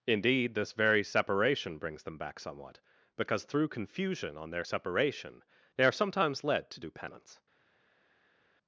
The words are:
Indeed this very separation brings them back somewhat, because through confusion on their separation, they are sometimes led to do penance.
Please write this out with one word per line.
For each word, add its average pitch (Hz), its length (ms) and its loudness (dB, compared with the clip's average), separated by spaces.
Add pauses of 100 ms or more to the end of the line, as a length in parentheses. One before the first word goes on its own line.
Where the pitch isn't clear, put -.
Indeed 120 480 2
this 104 180 -2
very 107 300 4
separation 101 720 0
brings 78 260 -8
them 80 140 -10
back 76 220 -8
somewhat, 71 400 -12 (360)
because 107 280 0
through 151 240 0
confusion 113 720 -4
on 80 120 -10
their 87 160 -2
separation, 95 800 -2 (340)
they 131 80 6
are 131 80 6
sometimes 190 520 0
led 120 260 0
to - 100 -14
do 80 100 -8
penance. - 500 -16 (1300)